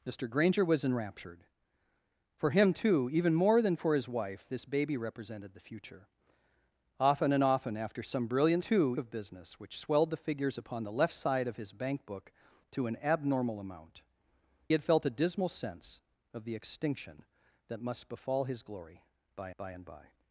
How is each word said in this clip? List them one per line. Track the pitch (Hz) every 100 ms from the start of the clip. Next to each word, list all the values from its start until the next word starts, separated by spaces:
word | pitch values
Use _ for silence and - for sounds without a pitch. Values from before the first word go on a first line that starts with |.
Mister | - - 120
Granger | 127 175 185
was | 175 156
enraptured. | 135 123 104 - 90 87 _ _ _ _ _ _ _ _ _
For | _ 151
him, | - 202
too, | - 226 160 123
even | 160 175
more | 160 190 226
than | 220
for | 165 165
his | 147 123
wife, | 120 98 98 -
this | 127
baby | - 143 147 135
represented | 113 - 107 107 98
the | 101
future. | - 110 - 92 - _ _ _ _ _ _ _ _ _
Often | 135 143 147
and | 139
often, | 135 131 127 107
after | 110 -
some | 113 131 117
brilliant | 127 160 170
too | - - 139 127
of | 113
business | 113 101 92 85 -
which | 101 -
swelled | - 151 160
the | 156
figures | - 143 139 123
upon | - 117
the | 104
left | 113 165
side | - 147 131 123
of | 110
his | 104
bank | 101 127 139 -
book | 98 - _ _ _ _
to | - 120
an | 113
abnormal | 147 160 143 135 123 104
amount, | 98 85 82 - _ _ _ _ _ _ _
had | 156
felt | - 160
a | 143
dismal | 113 170 190 185
sense | - 113 87 - - _ _ _
of | 120
the | 110
extinction | 110 - - 156 131 - 73 _ _ _ _ _
that | 113
must | 120 120 -
befall | 117 - 131
his | 135 120
glory | - 101 82 87 _ _ _ -
by | 95 90
by | 95
and | 90
by. | 85 78 76 _ _